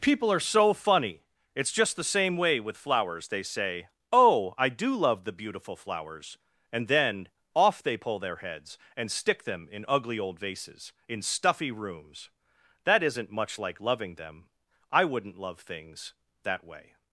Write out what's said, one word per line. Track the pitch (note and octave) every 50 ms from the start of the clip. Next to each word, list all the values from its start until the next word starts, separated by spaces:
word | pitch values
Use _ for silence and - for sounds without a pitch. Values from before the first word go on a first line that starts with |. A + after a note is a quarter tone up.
People | - C#4+ D4 - B3 A3
are | G3 E3
so | - - - A3 G#3+ G#3+ G3+
funny! | - - G#3 G3 F3 B2+ G2+ E2 - _ _ _ _ _ _ _
It's | C3+ C#3 -
just | - A3 A3 - -
the | - D#3+ -
same | - G3+ F#3+ F#3 F3+
way | F3 F3 E3+ D3+ A#2+
with | G#2 G#2+ G#2
flowers. | - - C#3+ C3+ A#2 G#2 F2 E2+ E2 -
They | - A2 G2 F#2+
say, | - - A2+ G2+ F#2+ F2 F2 F2 - _ _ _ _
'Oh, | - B3 B3+ A#3 E3+ A#2 G2 F#2 -
I | - C3
do | C3 B2 G#2+ G#3 C4 C4+
love | A3+ E3 C3 A2+ F#2+ F#2
the | A2 F#2 E2+
beautiful | G#2+ G#2+ F#2+ F#2+ - - F#2
flowers!' | - - G2+ F#2 E2 D#2 D#2+ D#2+ D#2 C#2+ - - _ _ _ _ _ _ _
and | - A#2 A#2+
then, | G2+ C#3 D3+ C#3+ A#2+ G#2 G2 F2+ - _ _ _ _ _
off | D#3 F#3 G#3 F#3+ - -
they | C#3+ A#2
pull | G#2+ - A#2+ G#2+ G2
their | F#2+ F#2 E2+
heads, | - - F2+ D#2+ D2+ D2 - - _ _ _ _
and | - A#2 G#2
stick | - - - G#3+ G3 -
them | - A#2 G2 E2+ E2 - G2+
in | G#2 G#2+ -
ugly | C#3 C#3 A2+ A#2 A#2
old | G#2+ G2 F#2+ F2+ D#2+
vases, | G2+ G2 F#2+ - - - - - - - _ _ _ -
in | A#2 G#2+
stuffy | F#2+ - - - - F#3 E3+ - E3 C3+ A2+
rooms! | G#2+ G#2+ G2 F2 D#2+ D2+ D#2 D2 - - - _ _ _ _ _ _ _ _ _ _ _
That | F3 G#3 A3 E3
isn't | D3 A#2 B2 A2 -
much | G#2 A2 G#2+ - - -
like | G2+ F#2 E2+ -
loving | G2+ A#2 B2+ A2 G#2+ F2+ E2+
them! | E2 D#2+ D#2 D#2 D#2 D#2 _ _ _ _ _ _ _ _ _
I | - D#3+ F#3
wouldn't | D#3+ C3 A#2 G2 G2+ F2
love | F#2+ F#2+ F#2 E2+ -
things | - - F2+ E2 D#2 D#2+ D#2 - - - _ _ _ _ _ _ _
that | G2+ F#2 -
way." | - E2 D#2+ D2+ D#2 D2+ _ _ _ _